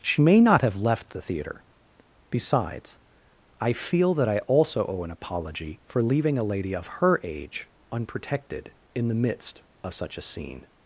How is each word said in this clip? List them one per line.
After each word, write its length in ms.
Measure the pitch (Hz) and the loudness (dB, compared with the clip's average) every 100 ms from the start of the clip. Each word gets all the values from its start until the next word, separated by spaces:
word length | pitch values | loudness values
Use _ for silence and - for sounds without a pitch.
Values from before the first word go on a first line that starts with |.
She 200 | - - | 0 4
may 200 | 151 214 | 8 8
not 220 | 233 180 | 8 6
have 180 | 120 98 | 4 2
left 300 | 113 113 - | 0 0 -4
the 100 | - | -12
theatre. 420 | - 80 73 - _ _ _ _ _ _ _ | -6 -6 -6 -12 _ _ _ _ _ _ _
Besides, 680 | 123 - 127 82 69 - - _ _ _ _ _ _ | -2 2 0 0 -10 -14 -18 _ _ _ _ _ _
I 120 | 117 | -2
feel 440 | 120 - 175 180 | -2 0 2 2
that 120 | 160 113 | 2 2
I 120 | 104 - | 0 4
also 380 | 139 156 120 95 | 4 4 0 -2
owe 160 | 92 | -4
an 80 | 85 | -6
apology 720 | 82 - 87 80 78 78 - | -10 -6 -6 -6 -10 -10 -12
for 180 | _ 127 | _ 0
leaving 360 | 117 143 151 135 | 2 2 0 0
a 60 | |
lady 280 | 107 98 95 | -2 -2 -4
of 260 | 92 90 - | -6 -8 0
her 200 | 185 180 | 2 2
age 440 | 87 76 73 - - _ _ | -2 -10 -10 -14 -16 _ _
unprotected 800 | 117 113 - - 139 - - - _ _ | -8 -6 -8 -6 -6 -6 -12 -12 _ _
in 140 | 120 117 | -4 -2
the 60 | |
midst 480 | 113 120 - - - _ _ | 0 0 -2 -8 -10 _ _
of 120 | 90 | -6
such 260 | - 82 - | -4 -6 -8
a 40 | |
scene. 440 | - - 69 65 - _ | -8 -8 -10 -14 -18 _